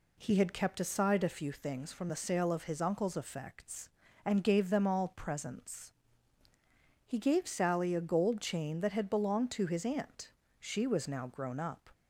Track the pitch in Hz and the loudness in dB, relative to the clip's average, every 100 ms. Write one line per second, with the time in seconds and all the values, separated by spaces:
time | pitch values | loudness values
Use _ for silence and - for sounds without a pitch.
0 | _ _ - 202 185 - 190 - 175 - | _ _ 2 4 4 2 -2 0 -4 2
1 | 196 202 170 - 143 - 143 131 151 - | 4 4 2 -2 -8 -6 -6 -6 -8 -8
2 | 175 151 - 180 175 165 - 156 170 202 | -6 -4 0 2 2 0 -4 -2 -2 0
3 | 196 175 - 127 151 - - - - _ | -2 -2 -6 -10 -10 -14 -14 -14 -14 _
4 | _ _ 202 202 196 202 185 202 196 190 | _ _ 2 2 6 4 4 2 4 2
5 | 185 - - 147 127 131 - - - _ | -2 -4 -6 -4 -6 -10 -12 -16 -16 _
6 | _ _ _ _ _ _ _ _ _ _ | _ _ _ _ _ _ _ _ _ _
7 | _ 233 269 330 - - 180 175 180 175 | _ 0 4 2 0 0 2 2 2 0
8 | 170 170 190 226 - 170 151 160 202 202 | 2 4 4 0 -2 -2 -2 -2 0 -2
9 | 202 214 208 208 247 - 180 170 - 196 | 0 0 2 2 0 0 0 0 -2 -4
10 | - - - _ _ _ - - 262 190 | -6 -14 -20 _ _ _ -6 -2 2 0
11 | 143 139 127 - 131 127 165 - - - | 0 -6 -6 -6 -6 -4 -4 -6 -16 -20